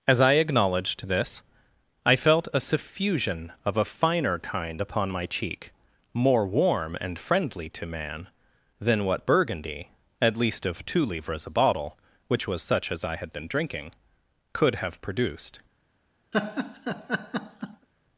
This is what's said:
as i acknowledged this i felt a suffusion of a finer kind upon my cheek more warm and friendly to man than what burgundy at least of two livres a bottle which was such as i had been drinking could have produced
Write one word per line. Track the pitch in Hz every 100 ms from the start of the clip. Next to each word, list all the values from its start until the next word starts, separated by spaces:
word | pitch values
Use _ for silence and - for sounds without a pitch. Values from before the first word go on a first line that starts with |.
| -
as | 123
i | 131
acknowledged | 147 160 131 98 92 - - 98
this | 92 - - _ _ _ _ _ _ 123
i | 127
felt | 156 160 -
a | 135
suffusion | - 151 - - 202 165 - 85 80 - 104
of | 101
a |
finer | 104 - 160 170 135 -
kind | - 95 85 82
upon | 98 - 98
my | 92 87
cheek | - 90 - - _ _ _ _
more | 117 131 123 98
warm | 107 180 110 80 85
and | 92 87
friendly | - 185 151 90 80
to | - 82
man | 82 76 78 98 _ _ _ _ _
than | 104 110
what | 98 90 -
burgundy | 165 135 87 76 73 - _ _ _
at | 117 110
least | 117 -
of | 92 85 -
two | 180
livres | 131 85 78 80 -
a |
bottle | 87 127 82 73 - _ _ _
which | 120 -
was | 87
such | - 101 -
as | 85
i | 85 80
had | 82
been | 78 73
drinking | 139 165 76 76 - _ _ _ _ _
could | - 151 110
have | 90 -
produced | - 101 110 73 - - _ _ _ _ _ _ _ 208 208 - - - 247 - - - - - - - - - _ _ _